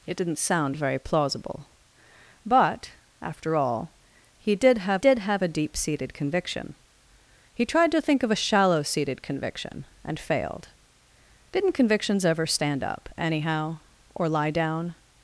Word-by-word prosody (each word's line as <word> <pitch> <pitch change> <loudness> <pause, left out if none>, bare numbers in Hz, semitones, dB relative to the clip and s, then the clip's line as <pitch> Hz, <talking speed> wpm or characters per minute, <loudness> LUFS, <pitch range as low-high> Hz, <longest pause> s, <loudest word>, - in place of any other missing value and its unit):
It 180 - -7
didn't 170 -5 -3
sound 150 -7 +1
very 135 -3 -2
plausible. 145 -1 -2 0.8
But, - - +3 0.3
after 160 +1 -4
all, 135 +1 -1 0.5
he 210 -1 +1
did 255 +3 +5
have 195 -1 -1
did 265 +3 +5
have 200 -1 -1
a 180 - +2
deep 155 -2 -4
seated 145 -4 -3
conviction. 175 +5 -4 0.8
He 240 - 0
tried 330 +6 +4
to 320 - +4
think 285 -3 +2
of 250 - +1
a 220 - +3
shallow 190 -7 +4
seated 145 -3 -2
conviction, 140 -1 -8 0.2
and - - -6
failed. - - -4 0.8
Didn't 380 -2 +1
convictions 215 - +2
ever 165 -1 +2
stand 145 -4 +1
up, - - -7
anyhow, 160 -1 -2 0.3
or 175 -3 -1
lie 155 -1 +1
down? 165 +1 -2
165 Hz, 145 wpm, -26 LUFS, 150-210 Hz, 0.8 s, did